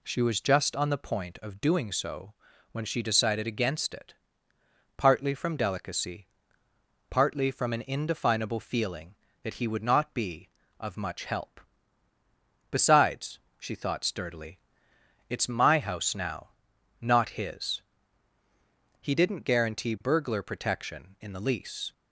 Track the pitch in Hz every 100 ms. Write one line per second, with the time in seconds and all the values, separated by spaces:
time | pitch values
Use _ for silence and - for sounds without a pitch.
0 | - - 120 110 - 139 - - 147 143
1 | - 107 90 - 107 98 143 175 113 -
2 | 85 76 98 _ - _ _ 117 110 123
3 | 110 104 113 107 107 107 123 151 - -
4 | - - _ _ _ _ _ _ _ -
5 | 135 131 139 139 170 156 104 92 - 90
6 | - 90 - _ _ _ _ _ _ _
7 | _ 127 143 143 135 - 120 117 113 139
8 | 156 160 127 110 110 113 - 120 104 82
9 | 85 - _ _ 113 - 117 107 113 135
10 | 156 127 101 82 - _ _ _ 107 101
11 | 98 - - 104 - - _ _ _ _
12 | _ _ _ _ _ _ _ 143 - 151
13 | 104 73 - - _ _ - 104 98 82
14 | - - 87 82 78 90 _ _ _ _
15 | _ _ _ 123 - 120 131 156 98 87
16 | - 101 87 76 - _ _ _ _ _
17 | 117 120 113 - 92 - - - _ _
18 | _ _ _ _ _ _ _ _ _ _
19 | - 139 180 180 120 123 113 110 120 110
20 | 127 160 135 107 - - 113 95 - 73
21 | 87 101 104 92 113 120 - - - _
22 | _